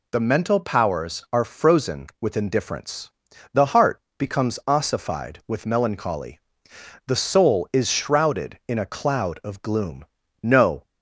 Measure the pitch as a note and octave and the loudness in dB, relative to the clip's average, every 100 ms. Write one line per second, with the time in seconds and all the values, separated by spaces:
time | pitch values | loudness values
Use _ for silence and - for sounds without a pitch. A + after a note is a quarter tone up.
0 | _ A#2+ A#2 D3 F3+ G3+ F3 B2+ A2 F2 | _ -2 2 0 2 0 2 2 2 0
1 | E2+ - _ A#2+ A#2 - D#3 E3+ B2 C#2+ | -4 -10 _ -2 -2 2 4 4 0 -8
2 | C2+ _ A2 A2 G#2 G#2+ - C#2 - - | -12 _ -4 -4 -2 -4 -4 -12 -10 -14
3 | - _ _ - - C3+ C#3 A#3 A3 - | -16 _ _ -20 -4 2 4 4 4 0
4 | _ _ C#3 - B2 - - D3 - - | _ _ -4 0 -2 -2 -2 0 0 -4
5 | - D#2 B1 - - A2 A2 A#2 A#2+ G2 | -4 -8 -8 -14 -8 -8 -2 0 0 -4
6 | F#2+ D#2 B1 - _ _ _ - - - | -6 -8 -10 -16 _ _ _ -20 -20 -20
7 | - B2+ - F#3+ E3+ G2+ - C3 A#2 - | -4 -4 2 4 4 2 0 -2 0 -4
8 | - D3 D#3 G2+ C2 - - A2+ G2 - | 0 0 2 -2 -8 -12 -6 -6 -6 -4
9 | C#3+ C3+ F#2+ D#2+ G#2 G2+ A2 G#2+ F#2+ C2+ | -2 -2 -4 -6 -12 -10 -4 -4 -4 -10
10 | D#2 _ _ _ A2+ C3 G#2 D2 _ _ | -20 _ _ _ 2 6 4 2 _ _